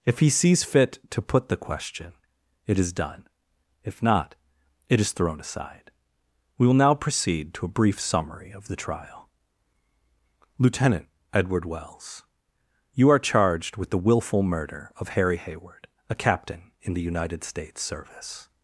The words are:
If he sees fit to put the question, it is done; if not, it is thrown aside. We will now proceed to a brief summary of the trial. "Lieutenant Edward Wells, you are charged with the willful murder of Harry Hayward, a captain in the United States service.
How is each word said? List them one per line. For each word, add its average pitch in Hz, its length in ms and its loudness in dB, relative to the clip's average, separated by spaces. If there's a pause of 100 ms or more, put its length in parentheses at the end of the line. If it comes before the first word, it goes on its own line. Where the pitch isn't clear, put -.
If 120 140 2
he 151 140 6
sees 175 320 4
fit - 340 2 (140)
to - 100 -4
put - 280 0
the 87 80 0
question, - 560 -10 (520)
it 98 140 2
is 90 120 0
done; 82 360 -8 (560)
if - 180 -10
not, 107 320 0 (560)
it 120 100 4
is 104 120 0
thrown 80 280 -2
aside. - 520 -12 (680)
We 127 80 4
will 127 80 6
now 139 220 6
proceed 87 600 -4
to - 120 -6
a 85 80 -10
brief 107 260 2
summary 80 480 -4
of - 180 -16
the 98 80 -6
trial. - 540 -12 (1300)
"Lieutenant 127 500 2 (260)
Edward 90 320 0
Wells, - 580 -12 (720)
you 131 140 6
are 143 100 6
charged 92 580 0
with - 140 -6
the 95 100 0
willful 110 400 2
murder 80 560 -4
of - 120 -8
Harry 90 280 2
Hayward, - 500 -16 (220)
a 113 60 -2
captain - 560 -4 (100)
in 90 140 -6
the 85 120 -4
United 82 360 -6
States - 400 -12
service. - 680 -12 (160)